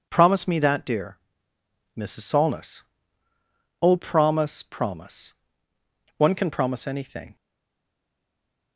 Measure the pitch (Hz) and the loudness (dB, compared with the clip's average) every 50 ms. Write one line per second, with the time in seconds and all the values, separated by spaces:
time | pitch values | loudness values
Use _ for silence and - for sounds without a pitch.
0 | _ _ - - 170 180 196 185 - 180 170 160 143 143 143 143 - - 120 101 | _ _ 4 6 6 6 6 2 2 0 0 2 2 2 0 0 -2 -4 -4 -4
1 | 87 98 101 _ _ _ _ _ _ _ _ _ _ _ _ _ _ _ _ 110 | -4 -8 -14 _ _ _ _ _ _ _ _ _ _ _ _ _ _ _ _ -8
2 | 104 101 - - - - - 147 156 160 110 78 - - - - _ _ _ _ | -6 -6 -4 -2 -2 0 2 2 2 2 -2 -4 -6 -8 -10 -10 _ _ _ _
3 | _ _ _ _ _ _ _ _ _ _ _ _ _ _ _ _ 170 180 180 180 | _ _ _ _ _ _ _ _ _ _ _ _ _ _ _ _ 4 4 4 2
4 | - - - 160 151 156 156 156 151 147 - - - _ - - 127 104 92 80 | -2 0 2 4 4 4 2 0 -2 -2 -4 -6 -6 _ -6 -6 -6 -6 -6 -10
5 | 87 - - - - - _ _ _ _ _ _ _ _ _ _ _ _ _ _ | -8 -6 -4 -4 -4 -6 _ _ _ _ _ _ _ _ _ _ _ _ _ _
6 | _ _ _ _ 151 160 190 - 196 160 - - 135 127 127 - - 139 135 139 | _ _ _ _ 2 2 2 0 -4 -4 -2 -2 -4 -2 -2 -4 -4 -4 -6 -10
7 | 127 - - - 80 - 110 _ _ _ _ _ _ _ _ _ _ _ _ _ | -10 -10 -12 -14 -14 -14 -20 _ _ _ _ _ _ _ _ _ _ _ _ _
8 | _ _ _ _ _ _ _ _ _ _ _ _ _ _ _ | _ _ _ _ _ _ _ _ _ _ _ _ _ _ _